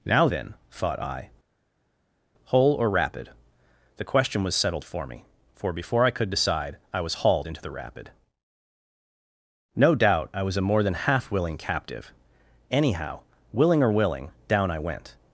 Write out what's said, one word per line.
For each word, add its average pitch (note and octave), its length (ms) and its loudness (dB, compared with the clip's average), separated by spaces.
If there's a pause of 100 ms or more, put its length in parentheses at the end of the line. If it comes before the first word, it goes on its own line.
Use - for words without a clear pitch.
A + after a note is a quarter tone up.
"Now, C3 220 4
then," C#2 300 -2 (160)
thought - 280 -2
I, C2+ 320 -8 (1160)
"hole C3+ 280 6
or A#2 160 0
rapid?" E2 400 -2 (680)
The - 80 -8
question B2 400 0
was F2+ 120 -2
settled E2+ 280 -2
for E2 220 -8
me, A#1+ 180 -16 (320)
for F#2+ 160 -4
before A#2 320 0
I B2+ 60 4
could A2 200 -4
decide, D#2 480 -2 (140)
I F#2+ 80 -4
was E2 140 -4
hauled E2+ 340 2
into D#2+ 160 -10
the D#2 80 -8
rapid. A#1 420 -14 (1600)
No D3 180 6
doubt G2 400 2
I G2 80 -4
was F#2+ 140 -2
a G2 60 0
more G#2 200 2
than G2 120 0
half C3 360 -2
willing E2+ 280 -2
captive. C2+ 540 -8 (580)
Anyhow, F#2+ 500 0 (320)
willing D#3 300 4
or A2+ 100 4
willing, E2 400 0 (160)
down G2+ 220 2
I D#2+ 80 -4
went. D#2 380 -8 (180)